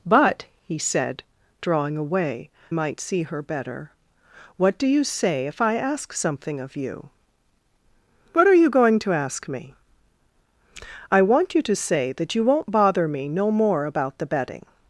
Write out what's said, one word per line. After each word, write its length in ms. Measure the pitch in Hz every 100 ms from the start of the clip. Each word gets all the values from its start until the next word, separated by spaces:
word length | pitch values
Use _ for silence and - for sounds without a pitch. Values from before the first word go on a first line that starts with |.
But," 400 | 175 233 240 - - _
he 140 | - 156
said, 440 | - 160 123 131 _ _ _ _
drawing 340 | 180 160 143
away 540 | 151 147 185 156 117 147 _ _
might 320 | 165 156 -
see 220 | - 185
her 200 | 160 151
better, 500 | 147 151 127 127 151 _ _ _ _ - - -
"what 200 | 185 196
do 80 | 269
you 180 | 285
say 420 | 277 - 202 139 135
if 140 | -
I 160 | 220 226
ask 360 | 269 294 -
something 460 | - 170 143 - 143
of 180 | 131 143
you?" 340 | 127 - - _ _ _ _ _ _ _ _ _ _ _ _
"What 160 | 330 381
are 60 |
you 160 | 359 320
going 280 | 262 233 220
to 120 | 208
ask 360 | 165 139 - -
me?" 260 | 131 131 _ _ _ _ _ _ _ _ _ _ - - - -
"I 100 | 196
want 320 | 190 262 370
you 80 | 330
to 140 | 262 196
say 360 | - 160 127
that 200 | - 165
you 100 | 226
won't 280 | 226 294 -
bother 340 | 214 202 185 160
me 220 | 143 143
no 240 | 170 208
more 320 | 214 220 160 147
about 320 | 147 135 -
the 80 | -
betting. 400 | 151 123 67 - _